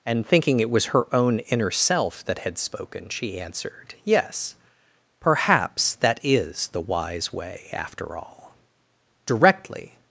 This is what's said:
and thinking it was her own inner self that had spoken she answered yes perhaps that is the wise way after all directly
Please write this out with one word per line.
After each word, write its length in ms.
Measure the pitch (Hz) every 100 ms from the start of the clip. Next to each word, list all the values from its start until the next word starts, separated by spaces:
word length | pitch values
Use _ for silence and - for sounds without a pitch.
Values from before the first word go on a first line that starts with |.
and 200 | - 117
thinking 340 | - 170 160 127
it 120 | 113
was 140 | 117
her 280 | - 135 -
own 260 | 127 123 113 -
inner 220 | 120 101
self 540 | - - 180 104 -
that 140 | - 92
had 180 | 95 85
spoken 500 | - - - 92 87
she 300 | - 113 92
answered 540 | 90 - - - - -
yes 520 | 208 214 - - - - _ _ _ _ _ _
perhaps 720 | 165 151 - 160 - - -
that 240 | - 117 117
is 460 | 143 131 80 - -
the 120 | 87
wise 500 | 82 87 82 87 -
way 380 | 87 87 90 -
after 460 | - 82 - - 82
all 380 | - - - _ _ _ _ _ _ _ -
directly 720 | 113 180 190 - - - _ _